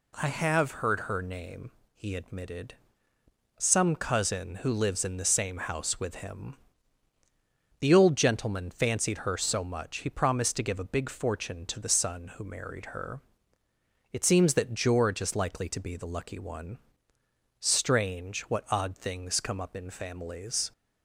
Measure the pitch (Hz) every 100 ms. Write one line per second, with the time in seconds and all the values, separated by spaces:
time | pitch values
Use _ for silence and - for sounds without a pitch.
0 | _ - 151 - 160 160 143 - 113 101
1 | - 98 92 90 87 95 120 _ _ _
2 | 104 92 - 95 90 87 117 - _ _
3 | _ _ _ _ _ _ - 185 180 156
4 | - 117 101 95 92 92 135 110 107 92
5 | 98 90 92 - 95 90 - 80 - -
6 | 90 - 95 98 113 - _ _ _ _
7 | _ _ _ _ _ _ _ _ 135 180
8 | 185 139 135 113 117 95 90 - 120 113
9 | - 104 - 90 - 107 90 87 80 -
10 | 131 - 139 127 120 - 107 95 95 135
11 | 135 - 123 104 - 90 98 - 101 -
12 | 92 87 85 - 101 92 90 90 - 50
13 | 50 139 _ _ _ _ _ _ _ _
14 | _ 123 - 180 175 131 113 110 123 120
15 | 113 98 95 104 90 - 87 - 92 87
16 | 87 85 - 98 90 80 85 120 _ _
17 | _ _ _ _ _ _ - - - 123
18 | 98 87 92 - - 107 - 107 95 95
19 | - 90 90 - - 98 90 - 92 -
20 | 92 90 85 87 104 - - _ _ _